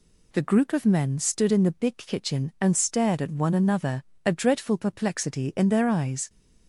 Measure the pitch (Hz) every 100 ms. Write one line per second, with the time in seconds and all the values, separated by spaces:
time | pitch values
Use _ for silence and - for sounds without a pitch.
0 | _ _ _ - 151 208 277 302 220 180
1 | 139 139 - - 208 208 185 165 240 -
2 | - 185 - 139 147 _ 190 175 - 233
3 | 226 170 143 147 156 185 196 202 139 131
4 | - - 208 170 240 285 - 208 208 -
5 | 214 - 151 139 131 - 196 220 233 196
6 | 135 131 - _ _ _